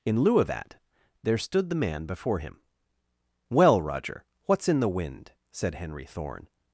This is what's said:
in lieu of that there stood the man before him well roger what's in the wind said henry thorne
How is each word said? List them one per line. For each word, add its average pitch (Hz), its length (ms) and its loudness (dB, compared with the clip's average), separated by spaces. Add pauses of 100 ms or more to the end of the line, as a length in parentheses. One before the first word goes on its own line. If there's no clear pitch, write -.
in 113 180 2
lieu 214 180 4
of 110 80 2
that - 300 -10 (480)
there 110 140 2
stood 185 300 -2
the 165 160 -2
man 80 220 -2
before 92 340 -2
him - 220 -12 (880)
well 127 320 6
roger 71 420 -8 (200)
what's - 260 0
in 147 100 4
the 117 80 2
wind 82 460 -6 (180)
said 87 220 -4
henry 76 320 -10
thorne 62 420 -10 (260)